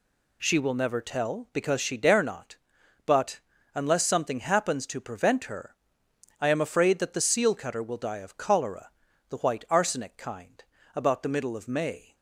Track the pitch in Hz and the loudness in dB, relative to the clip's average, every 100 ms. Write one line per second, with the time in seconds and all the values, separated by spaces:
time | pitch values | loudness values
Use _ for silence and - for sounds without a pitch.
0 | _ _ _ _ - 160 135 123 127 117 | _ _ _ _ 0 2 2 0 -2 -2
1 | - 131 113 196 247 147 151 135 - 120 | -4 -4 -4 -6 -6 -6 -2 -2 -2 2
2 | 143 208 135 87 - - _ _ _ _ | 4 4 2 -8 -16 -20 _ _ _ _
3 | - 139 127 - _ _ _ 147 143 170 | 4 4 4 -10 _ _ _ -6 0 2
4 | - 175 156 127 123 202 202 143 - 135 | 2 0 0 -6 0 0 0 -4 -4 -10
5 | - 110 185 254 - 98 - _ _ _ | -10 2 2 2 -4 -10 -12 _ _ _
6 | _ _ _ _ 147 151 151 170 180 185 | _ _ _ _ 2 2 2 4 4 2
7 | 175 170 - - 233 202 131 117 113 120 | -2 -2 -2 2 2 0 -6 -6 -6 -6
8 | 113 107 95 - - 196 120 87 - _ | -6 -6 -12 -12 2 2 2 -8 -16 _
9 | _ _ _ 131 135 113 - 165 175 131 | _ _ _ -2 0 0 2 2 2 -4
10 | 101 - - 95 90 - _ _ _ 147 | -8 -12 -12 -12 -16 -20 _ _ _ 0
11 | 135 127 - 143 135 110 98 131 160 90 | 0 0 -2 -4 -4 -8 -6 -4 -4 -8
12 | _ _ | _ _